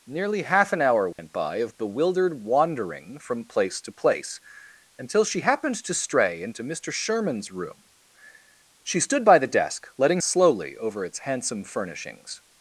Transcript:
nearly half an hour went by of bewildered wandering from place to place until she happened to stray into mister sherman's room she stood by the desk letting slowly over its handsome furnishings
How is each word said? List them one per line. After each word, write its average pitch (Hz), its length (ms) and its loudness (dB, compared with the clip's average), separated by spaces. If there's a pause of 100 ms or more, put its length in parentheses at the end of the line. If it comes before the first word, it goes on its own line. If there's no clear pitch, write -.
nearly 190 340 -4
half 185 320 2
an 180 80 0
hour 117 260 6
went 85 240 -10
by 82 260 -2
of 113 200 -4
bewildered 156 680 0
wandering 113 760 0
from 117 260 -6
place 98 360 -2
to - 100 -14
place - 500 -2 (560)
until 202 260 0
she 208 180 -2
happened 254 340 0
to - 180 -8
stray 92 480 0
into 113 220 -10
mister 147 280 -8
sherman's 180 600 -4
room 90 320 -10 (1000)
she - 180 -2
stood 269 240 0
by 202 140 10
the 131 160 0
desk 85 360 0 (100)
letting 151 240 4
slowly 110 540 2
over 104 280 -4
its 85 140 -10
handsome 123 460 -6
furnishings - 760 -10 (200)